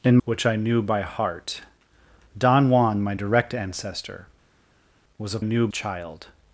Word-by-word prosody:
In 125 -1 +7
which 115 +1 -2
I 115 - +3
knew 115 +2 +1
by 105 0 0
heart, 95 - -5 0.8
Don 130 +2 +6
Juan, 115 -5 +4
my 100 0 -2
direct 120 +5 0
ancestor, 95 -6 -8 0.9
was 105 0 -7
a 115 - -4
knew 115 +1 +1
child. 90 -7 -7
110 Hz, 140 wpm, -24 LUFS, 100-120 Hz, 0.9 s, In